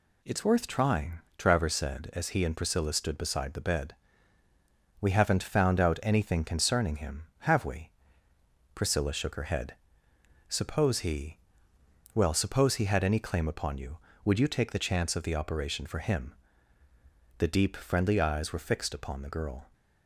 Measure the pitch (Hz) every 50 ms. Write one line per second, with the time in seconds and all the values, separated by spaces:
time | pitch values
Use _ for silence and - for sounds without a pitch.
0 | _ _ _ _ _ - 123 - - 208 233 233 - - - - 127 143 113 80
1 | 71 82 82 82 _ _ _ - - 98 87 82 85 78 - - 78 69 69 65
2 | 80 - - 85 87 - - 98 90 82 80 - 87 - - 90 78 76 76 -
3 | - 80 76 - 85 - - 76 69 69 - 76 69 90 87 78 69 73 - _
4 | _ _ _ _ _ _ _ _ _ _ _ _ _ _ _ _ _ _ _ -
5 | - 101 92 107 104 - 98 92 - - - 107 92 92 92 90 90 85 80 -
6 | - 107 107 107 101 - 90 82 80 - 87 80 - - 123 123 117 82 76 69
7 | 76 69 69 71 78 - _ _ - 151 160 147 - 71 65 78 80 _ _ _
8 | _ _ _ _ _ _ _ _ _ _ _ _ _ _ _ - 104 - - 80
9 | 71 71 71 - - 73 - - 71 - 85 65 62 - - _ _ _ _ _
10 | _ _ _ _ _ _ _ _ _ - - - 107 - - - 156 135 113 -
11 | - 87 78 71 71 78 - _ _ _ _ _ _ _ _ _ _ _ _ _
12 | _ - _ 113 101 80 78 - - 98 - 131 139 131 - - 110 95 104 95
13 | 95 95 107 110 - - - 87 80 78 - - - 76 71 67 67 67 78 -
14 | - - - _ - 104 101 104 135 151 - - 117 - - 95 - - 95 87
15 | 85 - - - - - 80 76 76 - 80 78 71 71 - - 73 - - 80
16 | - - 104 76 62 65 - - _ _ _ _ _ _ _ _ - _ _ _
17 | _ - _ _ _ _ - - 90 82 - 98 98 - - - - - - 87
18 | 90 98 104 101 80 78 76 76 78 - - 78 - - 120 - - - - 71
19 | - - 71 67 69 69 - 80 80 73 64 67 - _ _ _ _ _ _ _
20 | _